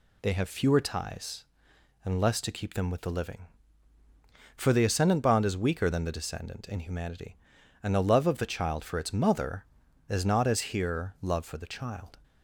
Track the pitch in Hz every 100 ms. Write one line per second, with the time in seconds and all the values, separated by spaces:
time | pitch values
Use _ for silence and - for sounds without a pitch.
0 | _ _ 104 92 92 - 139 139 - 95
1 | - - - - _ _ _ _ _ _
2 | 98 92 107 113 - - 104 - 92 87
3 | 87 87 82 - 87 _ _ _ _ _
4 | _ _ _ - - - 139 120 113 -
5 | 160 170 127 113 104 92 120 165 92 85
6 | 82 76 - 85 85 - - 98 82 87
7 | 85 85 - - _ _ _ _ 104 98
8 | 95 120 165 143 - - 85 78 - 85
9 | - 98 190 180 67 92 _ _ _ _
10 | - 98 95 107 123 110 - 104 87 82
11 | 90 - 92 85 - 82 82 - 127 98
12 | - - _ _